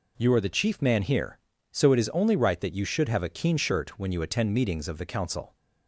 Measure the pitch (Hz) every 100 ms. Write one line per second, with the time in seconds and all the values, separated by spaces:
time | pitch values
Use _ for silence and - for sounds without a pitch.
0 | _ _ 120 120 95 - 214 - 131 110
1 | 95 127 55 - _ _ _ - 143 127
2 | 107 170 214 196 110 90 95 90 98 -
3 | 135 110 85 - 170 160 - 87 71 -
4 | 98 87 80 120 107 110 113 80 78 78
5 | 87 107 87 - - _ _ _